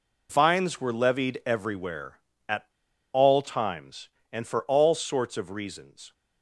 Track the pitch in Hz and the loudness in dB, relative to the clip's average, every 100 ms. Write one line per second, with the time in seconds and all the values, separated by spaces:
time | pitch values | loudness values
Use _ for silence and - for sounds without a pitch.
0 | _ _ _ 143 156 180 185 - 127 113 | _ _ _ 4 4 4 0 -4 -4 2
1 | 123 131 131 127 - 113 107 98 90 78 | 2 2 -2 -4 -2 -2 -2 -6 -6 -8
2 | 67 _ _ _ - 107 _ _ _ _ | -12 _ _ _ -6 -6 _ _ _ _
3 | _ 131 139 139 139 131 107 82 67 - | _ 4 6 4 0 -4 -4 -4 -12 -20
4 | - _ _ 113 117 120 - 135 156 160 | -20 _ _ -10 -6 -6 0 4 4 2
5 | - 139 120 - 87 101 101 82 69 _ | -4 -4 -4 -6 -10 -10 -12 -14 -20 _
6 | - _ _ _ | -20 _ _ _